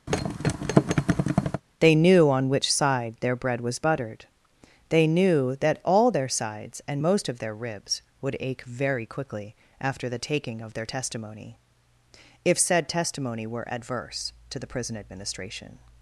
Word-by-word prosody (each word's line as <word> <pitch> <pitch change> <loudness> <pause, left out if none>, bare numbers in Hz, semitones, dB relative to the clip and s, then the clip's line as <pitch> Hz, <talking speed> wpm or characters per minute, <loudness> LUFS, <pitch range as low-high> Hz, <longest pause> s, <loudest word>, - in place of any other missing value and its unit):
They 160 -1 +9
knew 165 -1 +8
on 130 0 +2
which 135 0 +3
side 125 -6 +1
their 125 +1 0
bread 125 -1 -3
was 120 +1 -4
buttered. 130 -8 -2 0.6
They 160 0 +5
knew 160 -6 +3
that 150 +2 +1
all 210 +8 +6
their 135 - -1
sides 110 0 -4
and 145 +1 -3
most 185 +2 +2
of 130 -3 -6
their 110 -1 -6
ribs 110 -2 -5 0.2
would 135 +1 -3
ache 130 0 -6
very 125 -1 -3
quickly 110 -8 -10 0.2
after 135 -1 -4
the 125 0 -6
taking 125 -3 -4
of 110 0 -14
their 110 0 -6
testimony... 115 -1 -8 0.9
if 175 -1 +4
said 170 -6 +4
testimony 130 -9 -3
were 115 0 -8
adverse 110 - -6 0.2
to - - -7
the - - -11
prison 115 -3 -6
administration. 100 0 -10
125 Hz, 145 wpm, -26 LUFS, 115-150 Hz, 0.9 s, They